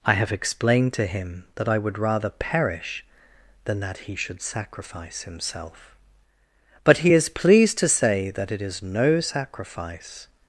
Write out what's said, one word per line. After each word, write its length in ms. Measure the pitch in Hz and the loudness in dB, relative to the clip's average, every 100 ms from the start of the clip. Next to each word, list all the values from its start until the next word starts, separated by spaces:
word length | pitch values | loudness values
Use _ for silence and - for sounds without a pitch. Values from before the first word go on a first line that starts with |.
I 100 | - | 2
have 180 | 101 110 | 2 0
explained 640 | 104 - - 117 123 127 | -2 -6 -2 2 4 2
to 120 | - | 0
him 400 | 98 98 90 90 - | -4 -4 -8 -12 -16
that 140 | - 113 | -6 -2
I 80 | 110 | 0
would 220 | 107 101 | -2 -2
rather 320 | 110 110 104 | 0 0 -2
perish 720 | _ - 165 131 82 - - - _ _ - _ _ | _ -4 0 0 -4 -10 -12 -16 _ _ -20 _ _
than 140 | - 101 | -6 -4
that 280 | 98 95 - | -6 -10 -10
he 60 | |
should 260 | 98 - 90 | -8 -8 -8
sacrifice 840 | - 113 92 - - 87 82 - | -8 -8 -8 -12 -14 -14 -12 -12
himself; 720 | - 82 - 87 80 - - _ _ _ _ _ _ _ _ _ | -14 -10 -10 -10 -14 -16 -20 _ _ _ _ _ _ _ _ _
but 160 | - 143 | 4 6
he 140 | 170 | 8
is 160 | 165 - | 6 4
pleased 500 | - 170 220 220 - | 0 8 8 8 2
to 80 | 170 | 0
say 400 | - 117 98 95 | 2 2 2 -2
that 200 | 95 98 | -6 -6
it 120 | 101 | -6
is 200 | 98 90 | -6 -8
no 380 | 95 101 139 165 | -6 2 2 2
sacrifice. 1080 | 156 143 135 - 95 - 85 82 - - - _ | 0 -6 -8 -12 -12 -10 -10 -10 -16 -20 -20 _